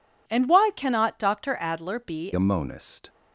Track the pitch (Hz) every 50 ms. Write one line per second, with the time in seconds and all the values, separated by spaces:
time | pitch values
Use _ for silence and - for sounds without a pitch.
0 | _ _ _ _ _ _ 220 247 254 247 339 381 427 427 - - 269 269 247 220
1 | 220 214 - _ 220 196 214 - - 277 240 - 170 165 165 165 165 175 208 240
2 | 240 - 165 156 160 190 - 90 95 98 98 85 71 64 62 64 - - - -
3 | - - _ _ _ _